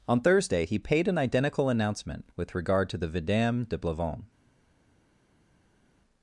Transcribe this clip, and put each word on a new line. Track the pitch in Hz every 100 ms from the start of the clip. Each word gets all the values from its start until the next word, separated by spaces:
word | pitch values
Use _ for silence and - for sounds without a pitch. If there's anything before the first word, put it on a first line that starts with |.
| -
On | 120
Thursday | 170 196 185 90
he | 82 104
paid | - 151 185
an | 175
identical | 127 127 143 - 135
announcement | 117 107 104 - - - -
with | 87
regard | 92 82 95 95
to | 90
the | 82
Vidame | 87 80 107 117 120 120
de | 80
Blavon. | 85 80 85 76 98 _ _ _ _ _ _ _ _ _ _ _ _ _ _ _ _ _ _ _